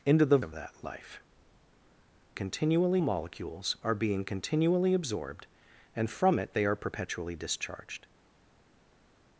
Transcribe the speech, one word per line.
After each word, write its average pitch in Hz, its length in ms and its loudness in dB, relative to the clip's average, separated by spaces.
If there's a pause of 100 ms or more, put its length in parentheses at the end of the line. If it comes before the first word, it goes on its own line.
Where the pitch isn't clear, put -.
Into 156 220 6
the 135 180 8
of 78 100 -8
that 78 200 -10 (120)
life - 380 -10 (1120)
continually 165 680 0
molecules 87 800 -4
are 110 120 0
being 101 280 0
continually 165 720 0
absorbed, 104 540 -4 (460)
and 113 160 0
from 185 300 4
it 98 140 -6
they 104 120 2
are 101 100 2
perpetually 90 600 -6
discharged. - 720 -8 (1300)